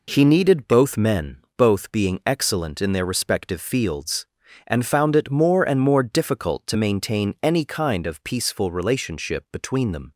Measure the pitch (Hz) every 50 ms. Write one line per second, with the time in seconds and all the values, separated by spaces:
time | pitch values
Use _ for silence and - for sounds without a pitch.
0 | _ - - 143 143 143 151 175 196 175 185 147 - - 120 120 139 139 - 110
1 | 107 110 107 90 76 69 62 - _ _ _ - 123 117 104 92 - - - 110
2 | 101 92 92 - _ - 139 - - - 107 90 82 80 76 - 98 98 95 92
3 | 90 90 92 - - - 95 87 - - 92 - - - - 127 113 92 76 73
4 | 78 - - - - _ _ _ _ _ - - _ - 113 120 123 - - 143
5 | 151 156 151 156 - - 139 143 156 170 180 190 175 - 139 135 131 139 143 135
6 | 131 110 - 160 156 - 135 - - 87 71 62 _ - - 107 110 104 101 98
7 | - - 110 104 101 101 - _ - 156 170 170 147 - - - 156 143 110 87
8 | 80 85 80 - _ - 120 123 - - - - 101 90 85 90 87 107 135 131
9 | - - 80 76 - - 82 69 _ _ - - - - 131 135 127 107 85 73
10 | 65 64 _